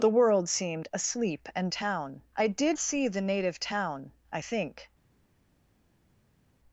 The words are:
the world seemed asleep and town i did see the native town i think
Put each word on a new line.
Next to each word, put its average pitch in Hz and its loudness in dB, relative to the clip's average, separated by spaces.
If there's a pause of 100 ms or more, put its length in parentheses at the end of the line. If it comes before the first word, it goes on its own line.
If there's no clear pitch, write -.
the 214 6
world 214 6
seemed 160 -4
asleep 196 -2
and 180 -2
town 170 -4 (140)
i 220 2
did 302 2
see 277 -2
the 196 -2
native 190 0
town 151 -4 (180)
i 123 -6
think 180 -6 (1800)